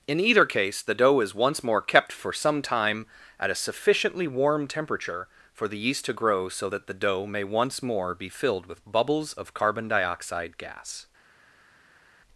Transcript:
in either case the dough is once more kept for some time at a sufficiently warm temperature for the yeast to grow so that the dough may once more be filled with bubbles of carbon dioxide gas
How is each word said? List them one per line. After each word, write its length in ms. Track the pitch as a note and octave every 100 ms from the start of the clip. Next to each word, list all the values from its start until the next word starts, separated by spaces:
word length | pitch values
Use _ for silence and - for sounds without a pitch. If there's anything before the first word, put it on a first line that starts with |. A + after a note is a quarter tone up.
| -
in 120 | D#3
either 260 | G#3+ G#3+
case 360 | D#3+ A#2 G2 -
the 140 | -
dough 240 | G#2 B2+ C#3+
is 160 | G2+
once 280 | G2 B2+ B2+
more 180 | B2 G#2
kept 300 | - D3+ -
for 220 | - G2
some 280 | - D3+ D3
time 440 | C3 A#2+ G#2+ G#2+ A2 - - -
at 120 | G2
a 40 |
sufficiently 720 | F#2 - - - G3+ G#3+ - E3
warm 400 | B2+ C#3+ D3+ C#3
temperature 600 | D#3 D#3 G#2+ - F2 F#2 - -
for 140 | - G#2+
the 100 | G#2
yeast 280 | A#2 -
to 80 | -
grow 360 | A2+ A2+ G2 F#2
so 200 | - G2
that 200 | G2 -
the 60 |
dough 320 | F#2+ G2+ F#2+ G#2
may 180 | G2+
once 400 | G2+ G#2+ B2+ -
more 320 | B2+ G#2+ F2+ F2+
be 140 | F#2+
filled 360 | - C3+ F#2+ E2+
with 160 | E2+ -
bubbles 440 | A2 B2+ D3+ D3+
of 200 | - G2
carbon 340 | - G#2+ G#2+ A2
dioxide 680 | G#2+ F2+ F2 - E2+ E2+ -
gas 500 | - - - - - _ _ _ _ _ _ _ _ _ _ _ _